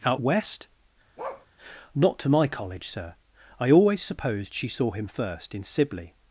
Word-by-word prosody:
"Out - - +1
West? - - -1 1.3
Not - - +3
to 135 - -1
my 150 0 +5
college, 90 -6 -9
sir. 85 -5 -10 0.4
I 125 +2 +1
always 195 +5 +7
supposed 105 - -5
she 130 - -3
saw 115 0 -1
him 105 +1 -7
first 95 -5 -7
in 100 -1 -8
Sibley." 95 - -2
110 Hz, 150 wpm, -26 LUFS, 95-140 Hz, 1.3 s, always